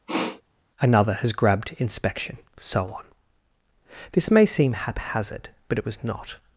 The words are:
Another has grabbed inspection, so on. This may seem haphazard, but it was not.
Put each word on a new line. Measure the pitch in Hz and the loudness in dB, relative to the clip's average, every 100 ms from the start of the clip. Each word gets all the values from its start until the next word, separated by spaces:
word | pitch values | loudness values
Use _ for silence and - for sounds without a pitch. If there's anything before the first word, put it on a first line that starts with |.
| - - - - _ _ _ _ | -4 -4 -4 -8 _ _ _ _
Another | 127 113 104 | 4 6 4
has | 95 120 | 0 -2
grabbed | - 110 98 - - | 2 2 2 -2 -6
inspection, | 123 - 98 - - - _ - | -4 -2 -4 -4 -10 -12 _ -10
so | - - 92 | -4 -2 -4
on. | - - _ _ _ _ _ _ _ _ - - | -10 -16 _ _ _ _ _ _ _ _ -20 -2
This | 185 - | 0 4
may | 220 208 | 6 6
seem | - 135 | 4 2
haphazard, | 110 - - - 110 101 - - _ _ | 0 -4 -6 -6 -6 -6 -10 -14 _ _
but | 120 | -4
it | |
was | 107 107 | -4 -8
not. | 117 104 - - _ | -8 -8 -12 -18 _